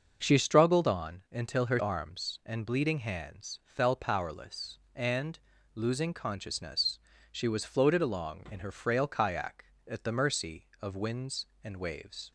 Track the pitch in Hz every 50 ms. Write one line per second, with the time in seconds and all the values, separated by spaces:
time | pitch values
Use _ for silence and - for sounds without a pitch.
0 | _ _ _ _ - - 147 131 - - - 151 165 170 180 175 160 131 98 87
1 | 80 80 85 92 - _ - 120 120 - - 131 123 113 120 120 - 104 95 80
2 | 76 82 90 - - - - - _ - 113 117 107 110 120 135 147 156 160 147
3 | 110 113 92 85 76 71 - 101 - - - - _ _ - - 127 127 131 -
4 | - - 107 95 90 82 73 - - - - - - - - _ _ _ _ 135
5 | 123 123 123 131 143 160 165 - _ _ _ _ _ _ _ 110 110 120 127 131
6 | 160 170 170 - - 120 101 95 - - - - 87 73 - - - - - -
7 | _ - - - - _ - - - 120 107 107 - - - 135 131 147 165 175
8 | 170 123 101 90 82 80 78 90 95 - 107 98 92 98 - - - 117 117 127
9 | 143 139 - - 110 98 87 80 - - - - - _ _ _ _ - 117 -
10 | _ 117 113 123 139 147 - - - 82 80 87 _ _ - _ - 98 95 95
11 | 104 113 117 123 131 135 - - - _ _ _ - 113 98 92 90 85 76 73
12 | - - - - - -